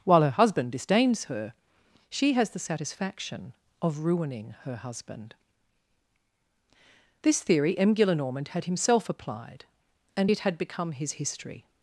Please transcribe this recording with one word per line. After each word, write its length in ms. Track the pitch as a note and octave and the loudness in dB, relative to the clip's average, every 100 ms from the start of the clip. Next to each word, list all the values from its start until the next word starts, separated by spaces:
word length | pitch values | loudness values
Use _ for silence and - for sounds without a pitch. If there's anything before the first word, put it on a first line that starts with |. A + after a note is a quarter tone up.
While 200 | - E3+ | 8 6
her 80 | D3 | 6
husband 400 | B2+ A3+ D#3+ B2 | 4 4 4 -4
disdains 540 | B2 - G3+ B3+ A3 | -6 2 4 4 0
her, 280 | - A#2 G#2+ - _ _ _ _ _ | -4 -8 -8 -12 _ _ _ _ _
she 240 | - C#4 | -2 0
has 180 | B3+ A3 | 2 0
the 80 | F#3 | -4
satisfaction 920 | - D#3+ D3+ - F#3+ - - A2+ G#2+ - _ _ | -6 -6 -6 -6 -8 -8 -12 -10 -14 -18 _ _
of 180 | E3+ D3+ | -2 0
ruining 560 | D#3+ F3 D3+ A#2+ A2+ - | 0 0 -2 -6 -10 -12
her 140 | C#3 A#2 | -10 -10
husband." 580 | B2 A#2 - A2+ G#2+ - _ _ _ _ _ _ _ _ _ _ _ _ _ _ _ _ _ _ | -10 -12 -12 -14 -14 -20 _ _ _ _ _ _ _ _ _ _ _ _ _ _ _ _ _ _
This 200 | D4+ D4+ | 0 2
theory 340 | - D#3+ D3 - | 2 4 4 4
M. 160 | G3 | 2
Gillenormand 560 | G#3+ G3 D#3+ C3 C3 C#3+ | 4 4 2 -2 -4 -6
had 160 | F3 | -6
himself 420 | E3+ F3+ - A#3+ - | -4 -2 2 2 2
applied, 580 | E3 - A2 A#2 - - _ _ _ _ - | -8 -8 -10 -12 -18 -20 _ _ _ _ 0
and 140 | G3 | 2
it 120 | G#3 | 2
had 160 | G3+ E3 | 0 -2
become 360 | - - E3+ | -6 -4 -6
his 200 | C3 D3 | -6 -8
history. 520 | - C#3+ - - A#2+ _ _ | -6 -8 -8 -14 -16 _ _